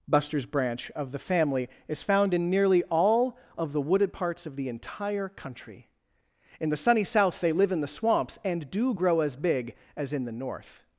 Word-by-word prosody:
Buster's 150 -2 +2
branch 130 -4 -2
of 140 -4 -6
the 140 - -6
family 140 -8 +1 0.2
is 155 -1 -5
found 200 -1 +3
in 175 0 +1
nearly 190 -1 +5
all 225 +9 +3 0.2
of 160 -3 -4
the 150 - +1
wooded 190 +7 +2
parts 175 -3 -4
of 155 -4 -10
the 135 -2 -4
entire 200 - -5
country. 135 -10 -14 0.7
In 160 - -1
the 150 - 0
Sunny 225 +7 +4
South 200 -3 +2
they 170 -2 +3
live 190 +4 +3
in 175 -4 0
the 145 - -2
swamps 225 +9 0
and 170 -7 -3
do 245 +6 0
grow 180 -5 +2
as 145 -5 -1
big 130 -6 -1 0.2
as 145 -1 -5
in 135 -4 -2
the 120 - -7
North. 125 +3 -9
165 Hz, 195 wpm, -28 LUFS, 140-195 Hz, 0.7 s, nearly